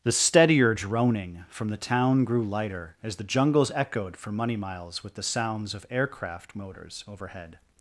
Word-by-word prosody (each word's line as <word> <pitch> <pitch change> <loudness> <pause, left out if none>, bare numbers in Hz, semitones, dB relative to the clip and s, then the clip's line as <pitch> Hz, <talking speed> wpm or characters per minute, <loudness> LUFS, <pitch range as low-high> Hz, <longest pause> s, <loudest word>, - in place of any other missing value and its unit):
The 120 - +1
steadier 145 -1 +7
droning 100 -4 -2
from 110 - -7
the 105 - -4
town 125 +5 +2
grew 120 -1 0
lighter 100 -6 -6
as 110 -3 -7
the 110 - -11
jungles 135 +7 +3
echoed 115 -10 -4
for 105 - -12
money 115 +2 -3
miles 90 -4 -9
with 105 -1 -15
the 105 - -12
sounds 110 -1 -3
of 100 -2 -14
aircraft 125 -9 -5
motors 95 -3 -13
overhead. 95 -4 -15
105 Hz, 170 wpm, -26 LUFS, 95-120 Hz, -, steadier